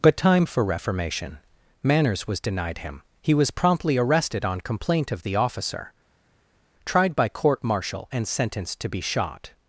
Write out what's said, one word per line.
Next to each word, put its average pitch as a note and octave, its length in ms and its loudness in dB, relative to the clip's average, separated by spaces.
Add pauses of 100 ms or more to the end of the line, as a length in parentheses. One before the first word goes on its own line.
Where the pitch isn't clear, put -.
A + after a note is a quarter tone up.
But D#3 160 8
time F3+ 300 4
for A#2 180 0
reformation F2 720 -4 (460)
manners C#3 420 2
was G2+ 140 -4
denied F2+ 400 -4
him: C#2+ 240 -12 (180)
he D3+ 140 2
was D3 160 2
promptly E3+ 480 2
arrested B2+ 440 0
on F#2 160 -2
complaint C#3+ 520 -2
of F#2+ 100 -6
the G2 140 -4
officer, - 580 -4 (920)
tried F3+ 300 2
by A#2 140 2
court - 340 2
martial A2 480 -2
and A#2 160 -2
sentenced - 540 -4
to G#2+ 80 -4
be F#2 100 -4
shot. - 540 -4 (160)